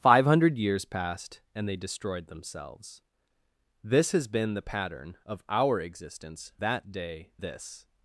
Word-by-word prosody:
Five 125 +2 +9
hundred 155 0 +6
years 100 -3 0
passed 90 -2 -7
and 105 -1 -5
they 95 - -3
destroyed 95 -1 -6
themselves. 80 0 -14 0.8
This 140 +9 +4
has 165 -9 +2
been 110 -1 -1
the 100 - -4
pattern 95 -3 -7
of - - -9
our - - +3
existence 80 -1 -12
that 100 - -2
day 85 -4 -9
this." - - -11
100 Hz, 140 wpm, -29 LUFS, 85-115 Hz, 0.8 s, Five